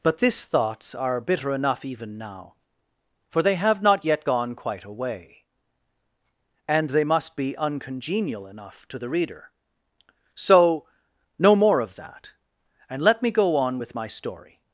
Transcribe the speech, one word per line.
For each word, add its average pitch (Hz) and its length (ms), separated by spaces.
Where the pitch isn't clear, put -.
But 160 140
this - 280
thoughts 113 500
are 127 260
bitter 139 300
enough 135 340
even 110 320
now, 95 380
for 160 140
they 196 120
have 196 260
not 202 220
yet 151 220
gone 120 320
quite 101 300
away; 104 600
and 151 220
they 151 120
must 156 320
be 135 220
uncongenial 143 880
enough 101 420
to 127 100
the 120 100
reader; 131 420
so 175 500
no 202 200
more 202 240
of - 160
that, - 340
and 135 140
let 220 200
me 240 100
go 185 240
on 127 240
with 120 180
my 110 140
story. - 500